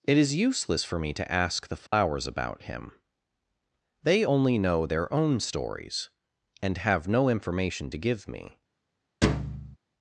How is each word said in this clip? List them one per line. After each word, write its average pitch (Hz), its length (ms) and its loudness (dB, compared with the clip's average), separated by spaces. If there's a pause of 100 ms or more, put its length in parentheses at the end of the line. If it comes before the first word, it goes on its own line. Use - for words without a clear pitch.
It 139 140 4
is 143 180 4
useless 202 480 0
for - 140 -4
me 78 160 -2
to - 180 -4
ask 90 360 0
the - 80 -6
flowers 82 500 0
about 62 380 -6
him. - 300 -10 (1080)
They 190 240 4
only 135 340 4
know 87 300 2
their 80 260 -2
own 147 280 2
stories, - 680 -6 (540)
and 95 140 0
have 90 320 0
no 127 200 2
information 92 640 -2
to - 80 -8
give 107 300 -4
me." 50 300 -14 (1400)